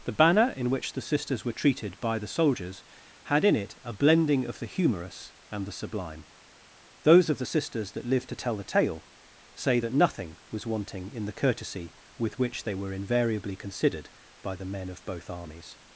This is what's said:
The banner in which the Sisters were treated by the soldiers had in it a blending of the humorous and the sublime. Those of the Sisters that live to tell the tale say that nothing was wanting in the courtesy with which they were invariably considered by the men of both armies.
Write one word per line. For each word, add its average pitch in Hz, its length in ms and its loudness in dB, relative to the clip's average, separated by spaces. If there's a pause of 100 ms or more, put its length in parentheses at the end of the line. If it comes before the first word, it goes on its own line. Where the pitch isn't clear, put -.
The - 80 -4
banner 180 460 6
in 123 140 0
which - 220 -2
the 131 80 -4
Sisters - 440 -2
were 117 80 -2
treated 127 460 0
by 113 180 0
the 104 100 -6
soldiers 120 560 0 (420)
had 147 200 2
in 196 100 6
it 101 280 -4
a 117 100 -6
blending 147 520 4
of 123 120 -6
the - 80 -8
humorous 101 680 -2 (180)
and 104 160 -4
the 101 40 -8
sublime. 87 540 -8 (800)
Those 165 260 8
of 131 80 2
the 127 80 -2
Sisters 113 480 -2
that 117 140 -8
live 123 220 2
to - 80 -8
tell 117 200 -2
the 101 80 -6
tale 104 400 0 (520)
say 123 260 2
that 113 140 -2
nothing 104 440 2 (140)
was 107 160 -6
wanting 101 420 -4
in 113 160 -6
the 104 80 -6
courtesy 104 640 -2 (200)
with 113 220 -2
which 123 260 -2
they 104 120 -2
were 95 180 -4
invariably 101 640 0
considered 98 540 -2 (320)
by 95 120 -4
the 92 100 -10
men 92 240 -6
of 90 180 -12
both 90 240 -8
armies. 82 460 -12 (180)